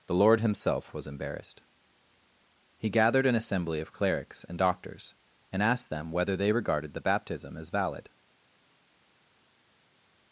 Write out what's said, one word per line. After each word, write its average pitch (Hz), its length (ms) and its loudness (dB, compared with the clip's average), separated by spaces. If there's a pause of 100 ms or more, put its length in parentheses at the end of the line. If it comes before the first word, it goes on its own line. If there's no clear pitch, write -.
The 87 80 -2
Lord 104 260 6
himself 101 520 -2
was 73 140 -8
embarrassed. 71 540 -10 (1160)
He 110 120 -4
gathered 117 360 4
an 123 100 4
assembly 87 440 -2
of 78 140 -8
clerics 82 520 -2
and 87 120 -10
doctors, - 560 -2 (380)
and 95 100 -2
asked 117 280 0
them 80 220 -4
whether 90 240 2
they 101 160 2
regarded 78 420 0
the 82 80 -8
baptism 76 540 -4
as 82 140 -10
valid. 85 400 -4 (2250)